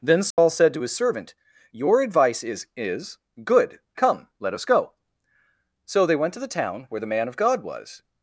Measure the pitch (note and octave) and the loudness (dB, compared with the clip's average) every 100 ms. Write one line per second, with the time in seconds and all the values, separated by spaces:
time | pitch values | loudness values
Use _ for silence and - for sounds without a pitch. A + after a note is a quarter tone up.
0 | B2+ E3+ G3+ - E3 D#3+ E3 D#3 B2 - | 4 2 4 4 4 6 2 2 -6 -2
1 | B3 A#2+ E2+ _ _ _ _ A2 D3 A#3+ | -2 -2 -10 _ _ _ _ -4 2 2
2 | C4 E3+ B2+ A2+ A2+ C#3 - - G#2 G2 | 2 2 2 0 -8 -10 -10 -8 -6 -6
3 | G3 - _ - A2+ A#3+ - - _ - | -8 -18 _ -16 2 2 2 -6 _ 0
4 | B3+ F#2+ - _ G2+ G2+ - A#3 F#2+ _ | 0 0 -8 _ -6 -6 0 0 0 _
5 | _ _ _ _ _ _ _ _ - G3+ | _ _ _ _ _ _ _ _ -4 0
6 | F3 D3+ D#3+ A#3 C4 F3 G#2+ G2+ C3 G#2+ | 2 2 0 -4 -8 -4 -4 -6 -10 -8
7 | G#2+ A2 A#2 B2 A3 B3+ F#2 B1 G#1+ - | -4 -2 -4 -2 0 0 -6 -12 -14 -20
8 | _ _ | _ _